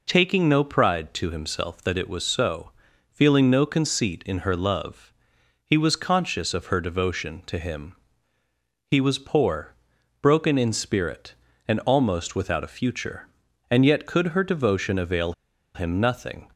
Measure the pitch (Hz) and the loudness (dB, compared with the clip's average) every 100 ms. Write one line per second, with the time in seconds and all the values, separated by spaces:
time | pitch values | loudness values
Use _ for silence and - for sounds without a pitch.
0 | - 180 180 190 165 143 143 - 107 85 | 2 2 2 2 4 4 2 2 2 0
1 | 78 - 90 80 78 - 85 - - 90 | -6 -6 -6 -6 -8 -6 -8 -4 -4 -2
2 | - 87 - - 110 82 - _ _ _ | -4 -6 -4 -2 -2 -2 -12 _ _ _
3 | _ _ 147 139 131 131 151 165 151 - | _ _ 4 6 4 4 2 0 -2 -2
4 | 110 80 - 95 98 87 98 90 71 - | -2 -4 -6 -4 -2 0 0 -2 -6 -14
5 | _ _ _ _ _ _ _ 156 156 - | _ _ _ _ _ _ _ 2 2 -2
6 | - 185 170 - 85 90 - 92 85 87 | 0 0 0 -6 -4 -6 -2 -4 -2 -2
7 | 92 87 80 82 - 87 85 76 76 _ | -2 -2 -8 -12 -8 -8 -6 -10 -12 _
8 | _ _ _ _ _ _ _ _ _ 139 | _ _ _ _ _ _ _ _ _ 2
9 | 135 131 - 156 110 78 - _ _ _ | 2 -2 0 2 2 -2 -10 _ _ _
10 | _ _ 139 160 160 139 120 107 - 104 | _ _ 4 4 2 0 0 -2 -2 -2
11 | 82 60 - _ _ _ - 107 - 139 | -2 -8 -18 _ _ _ -4 -2 2 2
12 | 117 87 - - - 80 76 - 127 - | 2 -2 -4 -6 -2 -4 -4 -4 -4 -4
13 | - - - _ _ _ _ 123 135 151 | -10 -12 -18 _ _ _ _ 4 4 4
14 | - 170 175 175 185 170 117 98 - 95 | 0 0 0 -2 -2 0 2 0 0 -2
15 | 87 87 85 85 _ _ _ - 85 90 | -2 -2 -2 -6 _ _ _ -6 -4 0
16 | 120 123 62 80 - | 0 -2 -10 -14 -16